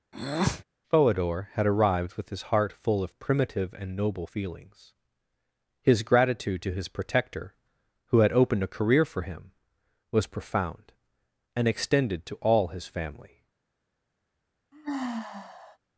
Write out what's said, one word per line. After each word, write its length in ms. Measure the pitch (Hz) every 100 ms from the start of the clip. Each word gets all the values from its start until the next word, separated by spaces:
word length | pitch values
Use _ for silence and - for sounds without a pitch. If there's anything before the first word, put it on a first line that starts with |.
| _ - 131 151 196 - - _ _
Foedor 600 | 160 135 92 87 85 101
had 120 | - 104
arrived 500 | 101 107 90 90 -
with 140 | -
his 140 | 98
heart 280 | - 107 104
full 300 | - - 101
of 160 | 92 _
primitive 540 | - 139 131 101 92
and 220 | - 95 95
noble 300 | 104 98
feelings; 720 | 107 107 95 87 95 _ - _ _ _ _ _ _ _ _ _
his 200 | - 110
gratitude 640 | 110 123 127 120 - 92
to 100 | 98
his 160 | 92 90
protector, 680 | - - 127 - - 95 _ _ _ _ _ _
who 140 | 117
had 120 | 107
opened 320 | 131 127 107
a 40 | 95
career 380 | - 107 139 156
for 160 | -
him, 300 | 87 80 95 _ _ _ _ _ _
was 140 | 110 -
profound, 680 | - - 107 87 - _ _ _ _ _ _ _ -
and 120 | 117
extended 580 | - - 143 123 87 -
to 100 | -
all 320 | 110 113 90
his 180 | 92 -
family. 580 | 87 78 69 - _ _ _ _ _ _ _ _ _ _ _ _ _ _ 294 294 277 247 226 220 202 - - - _ _